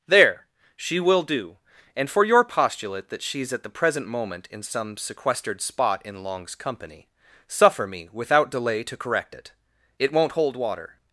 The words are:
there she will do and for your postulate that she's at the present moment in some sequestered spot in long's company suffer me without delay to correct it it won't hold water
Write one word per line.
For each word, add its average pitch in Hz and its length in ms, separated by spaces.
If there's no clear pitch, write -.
there 160 400
she - 240
will 180 240
do 104 340
and 135 140
for 202 140
your 233 200
postulate 107 640
that - 120
she's 131 300
at 123 120
the 107 60
present 151 380
moment 104 420
in 104 140
some 107 340
sequestered - 640
spot 104 440
in 98 180
long's 92 320
company 80 540
suffer - 380
me 87 260
without 135 380
delay 117 340
to - 140
correct 113 380
it - 200
it 139 160
won't 160 200
hold 147 220
water 98 440